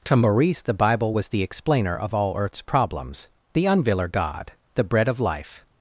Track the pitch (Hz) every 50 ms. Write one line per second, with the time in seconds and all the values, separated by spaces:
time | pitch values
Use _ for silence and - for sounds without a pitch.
0 | _ - - 123 117 107 104 117 151 185 165 - - - 107 92 107 107 117 107
1 | 117 110 110 107 98 - - 101 95 - - - _ 160 151 131 101 87 87 -
2 | 98 101 110 104 104 98 87 101 101 98 - - - - - 139 117 82 82 73
3 | 65 64 69 - - _ _ _ _ _ _ 160 180 196 196 190 139 113 98 92
4 | 90 85 - 101 87 76 71 - 92 - - _ _ _ _ - 113 85 120 110
5 | 110 131 123 123 120 92 78 73 73 - - - _ _ _ _